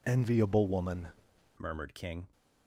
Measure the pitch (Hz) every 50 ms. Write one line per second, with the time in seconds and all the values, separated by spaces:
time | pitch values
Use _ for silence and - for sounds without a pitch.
0 | _ 123 123 127 123 110 120 113 110 98 101 107 104 92 95 92 90 92 87 90
1 | 85 82 - - _ _ _ _ _ _ _ _ 90 80 82 78 76 76 - -
2 | - 90 85 85 92 - _ _ _ _ _ _ _